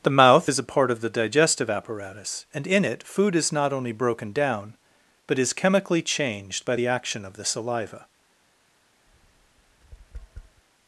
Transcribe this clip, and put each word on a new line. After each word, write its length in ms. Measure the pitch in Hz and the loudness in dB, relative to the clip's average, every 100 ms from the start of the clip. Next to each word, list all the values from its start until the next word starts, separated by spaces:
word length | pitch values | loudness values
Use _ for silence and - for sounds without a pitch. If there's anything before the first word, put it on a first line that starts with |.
The 60 | 143 | 4
mouth 400 | 139 131 131 - | 8 10 8 4
is 120 | 135 | -2
a 40 | |
part 280 | 123 151 123 | -2 0 0
of 100 | 117 | 0
the 80 | 113 | -2
digestive 600 | 120 110 131 160 - 113 | -2 0 2 2 2 -2
apparatus, 760 | 101 - 107 98 101 95 - - | -4 -6 -12 -12 -14 -12 -12 -10
and 120 | 147 | -10
in 200 | 156 196 | 0 2
it 180 | 147 - | 2 -4
food 320 | - - 208 | -6 0 2
is 160 | 175 143 | 2 0
not 220 | 151 143 | 0 -2
only 180 | 135 123 | -2 -6
broken 400 | 110 123 113 110 | -2 -2 -2 -4
down, 460 | 104 143 110 104 - _ _ _ _ - | -2 0 -2 -8 -20 _ _ _ _ -4
but 120 | 131 | 0
is 140 | 123 | 0
chemically 480 | - 190 190 190 170 | 0 2 2 2 -2
changed 640 | 156 - 139 101 98 - | -2 -4 -4 -4 -8 -8
by 120 | - | -4
the 120 | 123 123 | -2 0
action 380 | 123 - 117 | -2 -4 -10
of 80 | 98 | -12
the 120 | 101 | -8
saliva. 600 | 98 123 117 120 98 - - _ _ _ _ _ _ _ _ _ _ _ _ _ _ _ _ _ _ - - - - - - _ _ _ | -6 -6 -4 -6 -6 -12 -20 _ _ _ _ _ _ _ _ _ _ _ _ _ _ _ _ _ _ -20 -18 -20 -18 -20 -20 _ _ _